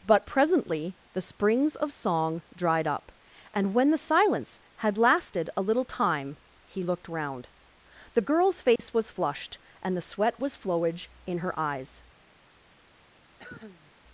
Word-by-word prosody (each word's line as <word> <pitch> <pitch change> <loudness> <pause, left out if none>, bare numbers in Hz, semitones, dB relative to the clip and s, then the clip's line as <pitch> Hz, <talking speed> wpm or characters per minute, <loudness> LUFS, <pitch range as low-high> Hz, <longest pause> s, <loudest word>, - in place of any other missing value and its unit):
But 215 0 +5
presently 190 - +1 0.2
the 185 - -3
springs 230 - +2
of 300 0 -3
song 165 - 0
dried 165 -3 +1
up, 145 - -4 0.4
and 200 -1 0
when 255 +5 +5
the 320 - +3
silence 335 +8 +4 0.2
had 215 -2 -1
lasted 235 - +3
a 195 - 0
little 220 +6 +1
time 150 - -1 0.3
he 190 - -7
looked 180 -1 -4
round. 145 -6 -6 0.6
The 235 - +4
girl's 350 - +3
face 235 -2 +2
was 225 -1 +1
flushed, 170 -3 -4 0.2
and 185 -1 -2
the 175 - -3
sweat 220 +6 0
was 275 +2 -1
flowage 170 -1 -2 0.2
in 180 -1 -4
her 185 -1 -5
eyes. 145 -3 -4
190 Hz, 140 wpm, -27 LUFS, 165-245 Hz, 0.6 s, But